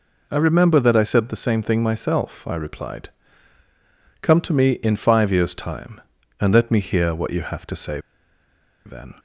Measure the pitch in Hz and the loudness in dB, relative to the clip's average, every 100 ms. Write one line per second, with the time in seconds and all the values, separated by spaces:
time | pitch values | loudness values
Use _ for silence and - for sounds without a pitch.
0 | _ _ _ 147 160 165 175 160 120 113 | _ _ _ 0 2 4 4 4 4 4
1 | 104 120 117 107 - 113 110 113 113 110 | 4 2 0 -6 -2 -2 0 0 0 -2
2 | - 160 - - - 82 - - - 53 | -2 -2 -4 -10 -8 -6 -6 -10 -12 -12
3 | - _ _ _ _ _ _ _ _ _ | -16 _ _ _ _ _ _ _ _ _
4 | _ _ - 165 - 143 135 131 110 101 | _ _ 2 2 2 2 2 2 -2 0
5 | - 113 104 95 87 - 87 67 - 104 | 2 2 2 2 0 -4 -8 -10 -12 -20
6 | _ _ _ _ 98 110 117 110 - 92 | _ _ _ _ 4 4 4 -2 0 0
7 | 85 82 76 85 - 80 - 87 - 73 | 0 -2 -4 -6 -6 -10 -8 -8 -6 -8
8 | - _ _ _ _ _ _ _ - 64 | -10 _ _ _ _ _ _ _ -18 -16
9 | 62 - | -16 -18